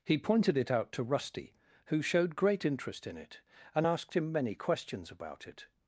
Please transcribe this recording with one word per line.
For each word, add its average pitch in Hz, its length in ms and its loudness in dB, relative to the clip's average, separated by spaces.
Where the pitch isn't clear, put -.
He 156 140 2
pointed 202 400 4
it 127 140 0
out 113 220 0
to 135 100 -2
Rusty, - 500 -4
who 156 140 0
showed 170 340 2
great 202 300 2
interest 139 420 -2
in 85 100 -8
it, - 240 -16
and 160 120 4
asked 170 300 0
him 160 160 2
many 127 240 0
questions - 560 -2
about 80 360 -12
it. - 200 -18